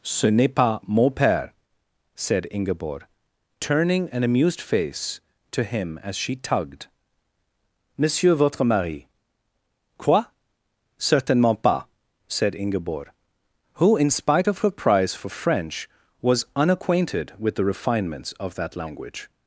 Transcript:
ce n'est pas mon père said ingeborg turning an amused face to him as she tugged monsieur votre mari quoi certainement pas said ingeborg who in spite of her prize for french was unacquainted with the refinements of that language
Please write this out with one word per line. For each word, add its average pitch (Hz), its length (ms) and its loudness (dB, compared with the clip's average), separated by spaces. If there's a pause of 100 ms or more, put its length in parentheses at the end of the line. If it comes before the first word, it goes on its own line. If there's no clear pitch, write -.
ce - 200 -4
n'est 120 300 2
pas 117 340 2
mon 113 240 2
père 101 400 0 (640)
said 92 340 -2
ingeborg 87 520 -6 (580)
turning 175 540 0
an 123 100 -2
amused 127 380 2
face - 580 -4 (320)
to 127 100 -2
him 98 400 -6
as 98 140 -8
she - 200 -6
tugged 90 500 -4 (1120)
monsieur 156 360 2
votre 143 300 2
mari 87 440 0 (920)
quoi 175 240 2 (760)
certainement 120 640 2
pas 80 220 2 (440)
said 101 260 -2
ingeborg 87 540 -4 (680)
who 190 240 4
in 147 120 4
spite 156 380 2
of 202 140 -2
her 208 100 2
prize 98 460 2
for - 140 -10
french 92 600 -4 (320)
was 123 240 0 (100)
unacquainted 175 840 0
with 107 160 -2
the 101 80 0
refinements 95 680 -2
of 95 200 -8
that 85 220 -8
language 73 520 -12 (180)